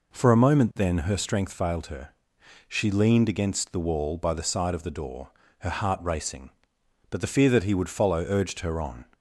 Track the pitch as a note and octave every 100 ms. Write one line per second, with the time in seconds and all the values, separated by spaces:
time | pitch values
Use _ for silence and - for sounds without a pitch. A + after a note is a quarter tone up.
0 | _ - B2+ A2+ C3 D3 A2+ - F#2+ F2
1 | D#2 G2+ - G#2 F#2+ - F2 E2+ - C2+
2 | - _ _ _ - - _ - G#2+ G2+
3 | A2 A#2 A2 F#2+ G2+ F#2 - F#2 E2+ D#2
4 | D2+ E2+ E2+ D#2+ - G2 F2+ F2 E2 D2
5 | C#2 B1+ C#2 _ _ _ F2+ - G2+ F2+
6 | F2 D#2 - C2 C2 _ _ _ _ _
7 | _ F2+ A2 C#3+ C#3 B2 F#2+ F#2+ F2 -
8 | G#2 E2+ F2 G2 F#2 - E2+ D#2+ D2 A#1+
9 | - _